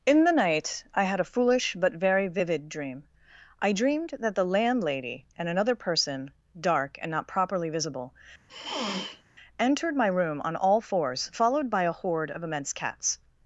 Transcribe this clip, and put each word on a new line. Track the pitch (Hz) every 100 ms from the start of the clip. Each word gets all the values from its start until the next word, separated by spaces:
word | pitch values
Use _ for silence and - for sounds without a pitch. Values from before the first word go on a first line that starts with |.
In | - 302
the | 330
night | 320 185 156 - - -
I | -
had | 190 190
a | 175
foolish | 247 247 254 -
but | 180 180
very | 165 190 190 196
vivid | 170 170 156 151
dream. | 156 139 131 - _ - - - _
I | 202
dreamed | 196 262 302 330 -
that | 220
the | 196 180
landlady | 196 233 254 165 135 123 120 _ -
and | 170
another | 175 220
person, | 247 - 160 - 135 135 _ _ 175
dark | 175 156 139 -
and | 165
not | 156 -
properly | 196 185 190 165
visible, | 160 156 127 127 - - - _ - - 302 220 196 - - _ - - -
entered | 240 285 339 285
my | 214
room | 180 170 147
on | -
all | 165 190 214
fours, | - 190 139 127 -
followed | - 233 285 262
by | 208
a | 175
horde | 160 190 165 151
of | 165
immense | 170 151 143
cats. | - 123 - - - _ _